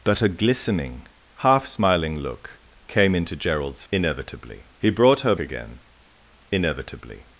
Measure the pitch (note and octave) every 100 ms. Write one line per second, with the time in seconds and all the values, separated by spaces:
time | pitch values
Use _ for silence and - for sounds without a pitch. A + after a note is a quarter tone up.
0 | G#2 G2+ G#2 E2 A2 B2+ - F#2 C2+ B1
1 | - _ _ - C3 C3+ - - G2 F2
2 | D#2 D#2 C#2 A#1 - - _ _ - A2
3 | G2 F#2 E2+ D#2+ F2+ D#2 C#2+ C#2 - F#2+
4 | E2+ C2 - - A#1+ - - _ G#2+ G#2
5 | B2 C#3 B2+ F2+ D2 B1+ A1+ A#1 _ _
6 | _ _ _ _ _ G2 E2 C#2 - -
7 | A1 G1+ -